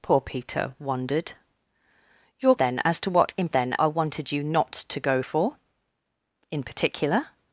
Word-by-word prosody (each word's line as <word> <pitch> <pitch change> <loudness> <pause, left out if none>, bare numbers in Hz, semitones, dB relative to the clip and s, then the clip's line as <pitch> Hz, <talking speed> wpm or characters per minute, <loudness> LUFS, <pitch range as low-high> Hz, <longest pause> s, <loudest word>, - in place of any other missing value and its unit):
Poor 135 - +4
Peter 130 +1 -5
wondered. 140 +2 -2 1.1
'You're 260 -2 +6
then 125 - +1
as 165 0 +3
to 195 - -1
what 180 -2 +4
in 180 -4 -1
then 125 -4 +1
I 155 - +4
wanted 155 -2 -2
you 145 0 -1
not 155 +1 +1
to - - -4
go 135 -2 +2
for?' 160 - -1 1.0
'In - - -3
particular?' - - 0
150 Hz, 150 wpm, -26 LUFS, 130-165 Hz, 1.1 s, You're